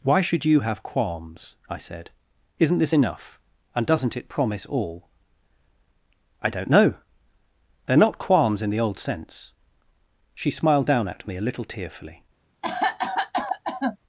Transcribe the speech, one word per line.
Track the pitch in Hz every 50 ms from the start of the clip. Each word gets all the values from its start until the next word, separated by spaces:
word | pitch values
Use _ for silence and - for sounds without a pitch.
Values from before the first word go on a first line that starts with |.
| -
"Why | 135 147 190
should | 180 - - 160 -
you | 156 156 143
have | 107 117 107 - _
qualms?" | - - 139 113 92 85 82 82 80 82 - - - _ _ _ -
I | 85
said. | - - - 90 85 85 - _ _ _ _ _ _ _ _ _ _
"Isn't | 165 143 180 165
this | 165 143
enough? | 160 151 127 92 76 - - - - _ _ _ _ _ _ _ _
and | 120 117
doesn't | 113 160 151 127 117 -
it | - - _
promise | - - 135 110 104 101 -
all?" | - 143 131 101 85 85 87 _ _ _ _ _ _ _ _ _ _ _ _ _ _ _ _ _ _ _ _ _ _ _ _ _ _ _ _
"I | - 110
don't | - 95 95 -
know. | 139 196 220 147 98 - _ _ _ _ _ _ _ _ _ _ _ _ _ _ _ _ _
They're | - 131
not | 143 208 226 - -
qualms | - - 190 170 135 110 104 101
in | 110 104
the | 104 110
old | 117 107 98 -
sense." | - - 110 80 - - - - - - _ _ _ _ _ _ _ _ _ _ _ _ _ _ _ _ _
She | - - 147
smiled | - - - 160 147 143 127
down | 147 139 120 107 92
at | - - -
me | 104 92
a | 92
little | 104 120 - - 113
tearfully. | - - 110 92 82 - - - 80 78 - _ _ _ _ _ _ _ _ - - - - - 740 - - - - - - - - - - - - - - _ - - - 277 233 196 _ _